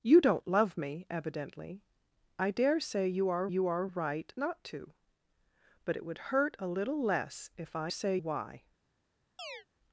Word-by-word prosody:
"You 295 +9 +12
don't 270 - +3
love 195 -1 +4
me, 150 +4 -6
evidently. 165 +3 -7 0.6
I 190 +1 +2
dare 265 +10 +4
say 200 -10 0
you 190 +1 +1
are 180 +1 0
you 190 -1 +1
are 175 +2 0
right 160 -5 -4
not 320 +6 -3
to. - - -11 0.9
But - - -1
it - - -9
would 165 -1 -9
hurt 275 +2 +3
a 190 - -4
little 200 +11 -1
less 190 -6 -1
if 165 -1 -11
I 160 +2 -2
say 190 +1 0
why." 160 -5 -4
185 Hz, 155 wpm, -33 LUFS, 170-220 Hz, 0.9 s, You